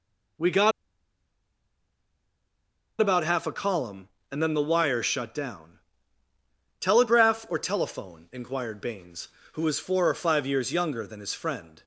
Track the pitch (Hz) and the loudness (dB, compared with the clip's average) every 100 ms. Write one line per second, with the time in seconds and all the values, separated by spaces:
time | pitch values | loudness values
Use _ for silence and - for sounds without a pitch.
0 | _ _ _ _ 170 180 208 - _ _ | _ _ _ _ 2 4 4 2 _ _
1 | _ _ _ _ _ _ _ _ _ _ | _ _ _ _ _ _ _ _ _ _
2 | _ _ _ _ _ _ _ _ _ - | _ _ _ _ _ _ _ _ _ 0
3 | 202 180 160 175 160 - 202 180 117 98 | 2 4 2 0 -2 -4 0 0 -2 -8
4 | 95 _ _ 143 160 151 147 165 156 120 | -16 _ _ -2 0 0 2 2 2 0
5 | 110 135 117 - 139 90 80 87 _ _ | -2 -4 -4 -6 -8 -10 -18 -20 _ _
6 | _ _ _ _ _ _ _ _ 180 220 | _ _ _ _ _ _ _ _ 4 4
7 | 233 233 226 220 - 170 - 190 151 - | 6 6 6 2 -4 -4 -2 -2 -2 -4
8 | 98 82 85 127 120 127 120 104 120 104 | -10 -16 -14 -12 -6 -6 -6 -6 -6 -8
9 | 87 85 - _ - - 160 143 - 185 | -14 -14 -16 _ -12 -2 -2 -2 0 2
10 | 170 - 170 151 135 135 123 160 175 120 | 2 2 2 2 2 0 0 -2 -2 -4
11 | 98 104 101 - 165 123 82 78 | -6 -10 -10 -6 -4 -4 -8 -20